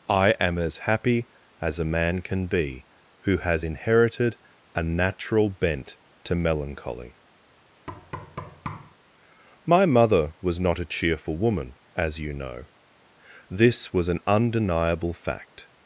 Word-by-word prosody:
'I 100 +2 +5
am 90 -2 +1
as 80 -2 -2
happy 120 +2 0 0.3
as 80 0 -3
a 85 - -1
man 85 +3 0
can 95 0 -4
be 70 -7 -3 0.3
who 95 -2 +1
has 85 -2 -1
inherited 115 - +2 0.4
a 85 - -1
natural 95 +6 +1
bent 80 -8 -3 0.3
to 90 - -2
melancholy. 75 -7 -4 2.5
My 175 +4 +7
mother 115 - +5
was 90 -1 -2
not 90 -1 +1
a 90 - -4
cheerful 80 -2 -2
woman, 90 - -1 0.2
as 80 -1 -2
you 75 -1 -7
know.' 65 -3 -10 0.8
This 115 +5 +3
was 90 -1 +1
an 85 -2 0
undeniable 90 -7 +1
fact. - - -9
85 Hz, 120 wpm, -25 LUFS, 80-105 Hz, 2.5 s, My